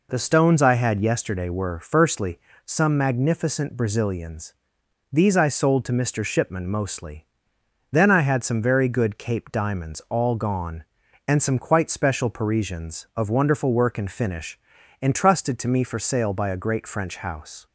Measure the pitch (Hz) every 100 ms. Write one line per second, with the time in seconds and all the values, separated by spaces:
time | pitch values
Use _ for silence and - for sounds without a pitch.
0 | _ 127 - 160 165 160 135 120 120 104
1 | 110 117 - 92 90 90 92 85 - 156
2 | 165 - 95 82 _ _ - - 156 147
3 | 135 120 139 165 160 - 143 117 113 110
4 | 104 90 82 80 - _ _ _ _ _
5 | _ 143 202 185 151 - 139 135 123 123
6 | 123 - 104 - 131 92 90 104 98 -
7 | 85 76 _ _ _ _ _ _ _ 143
8 | 202 185 139 131 - 113 117 131 131 123
9 | 113 98 - 117 - 110 104 98 80 78
10 | - 117 120 117 107 95 85 80 - _
11 | _ _ - 147 143 131 - 160 165 -
12 | 139 127 120 - 107 110 92 85 82 -
13 | - - 104 120 147 151 139 120 123 -
14 | 98 - 110 85 - - _ _ _ _
15 | 135 - 190 180 - 131 120 127 123 113
16 | - 131 107 98 101 92 110 110 - 107
17 | 92 - 92 78 - - _